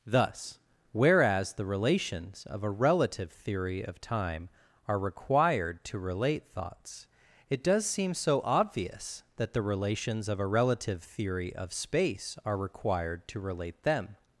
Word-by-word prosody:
Thus - - +1 0.3
whereas 110 - +6
the 105 - -5
relations 100 - 0
of 110 -1 -8
a 105 - 0
relative 115 - +3
theory 95 0 -4
of 90 -3 -10
time 90 -6 -4 0.4
are 105 -1 +1
required 100 - +2
to 105 - -6
relate 105 +11 -1
thoughts, - - -10 0.4
it 135 -2 -1
does 205 +4 +4
seem 200 -4 +1
so 155 -5 +2
obvious - - 0
that - - -3
the 120 - +1
relations 105 +2 -2
of 105 -2 -2
a 100 - 0
relative 110 -4 +2
theory 90 -3 -4
of 90 -1 -8
space - - -1
are 105 -1 0
required 90 -3 -3
to 110 - -8
relate 85 -4 -7
them. 145 -9 0
100 Hz, 140 wpm, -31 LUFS, 95-125 Hz, 0.4 s, whereas